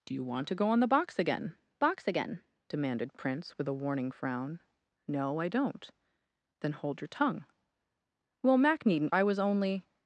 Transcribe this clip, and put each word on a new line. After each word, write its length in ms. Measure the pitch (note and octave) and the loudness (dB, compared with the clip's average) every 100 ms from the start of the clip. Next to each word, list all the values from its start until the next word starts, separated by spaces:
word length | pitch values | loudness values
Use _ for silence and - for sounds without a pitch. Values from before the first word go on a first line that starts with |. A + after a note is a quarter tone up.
"Do 80 | - | -6
you 100 | C3+ | -6
want 240 | B2+ B2 D3+ | -4 -4 -2
to 80 | |
go 140 | F#3 G#3 | 0 4
on 100 | A#3 | 4
the 80 | A#3+ | 4
box 320 | C#4 F4 - | 4 2 -2
again 360 | D#3 A#2+ D#3 - _ _ | 0 0 -4 -10 _ _
box 300 | D4 F#4+ - | 0 2 -2
again?" 340 | F3 D3+ E3+ _ _ _ | -2 -4 -8 _ _ _
demanded 440 | D3 C#3 A#2 B2 | -2 -2 -2 -4
Prince 420 | - C3+ C3+ - - | -4 -4 -4 -8 -6
with 100 | C#3 | -4
a 60 | |
warning 380 | C3+ C#3 C#3 B2+ | -4 -2 -2 -4
frown. 500 | - C3+ B2 C3+ E3 _ _ _ _ - | -6 -6 -4 -6 -10 _ _ _ _ -6
"No, 320 | C#3+ C3+ D#3 | -4 -2 -2
I 100 | E3+ | -2
don't." 400 | A#3 C4+ - - _ _ _ _ _ _ _ | 0 -2 -4 -16 _ _ _ _ _ _ _
"Then 140 | D3 | -4
hold 280 | D3 D3 C#3 | -4 -6 -6
your 60 | D3 | -10
tongue." 380 | - C#4 D#3+ D3 _ _ _ _ _ _ _ _ _ | 0 0 0 -10 _ _ _ _ _ _ _ _ _
"Well, 160 | B3+ C4 | 4 6
Mac 280 | C#4+ D#4+ | 4 4
needn't 300 | A3+ D#3+ D3 | 2 2 2
I 100 | F3+ | 4
was 160 | G3+ G3 | 4 2
only..." 460 | G3+ G3+ G3 F#3+ - _ | 2 2 0 -2 -8 _